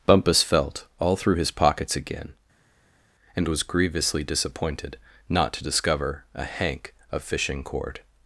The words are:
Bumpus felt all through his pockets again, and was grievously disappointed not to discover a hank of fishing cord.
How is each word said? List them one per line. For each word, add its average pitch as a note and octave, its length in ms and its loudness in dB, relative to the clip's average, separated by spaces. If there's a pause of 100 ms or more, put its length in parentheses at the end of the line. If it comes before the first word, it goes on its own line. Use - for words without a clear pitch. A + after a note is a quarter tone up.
Bumpus F#2 360 6
felt C#2+ 440 0 (140)
all F2+ 160 2
through F#2+ 200 2
his E2 160 0
pockets - 460 2
again, - 360 -8 (1040)
and F2 120 0
was D#2 160 -2
grievously E2 600 0
disappointed D2+ 720 -6 (320)
not E2+ 240 2
to - 100 -10
discover D2 640 -2 (100)
a D2 100 -6
hank - 480 -6 (180)
of D2+ 120 -6
fishing C#2 400 -4
cord. - 380 -8 (240)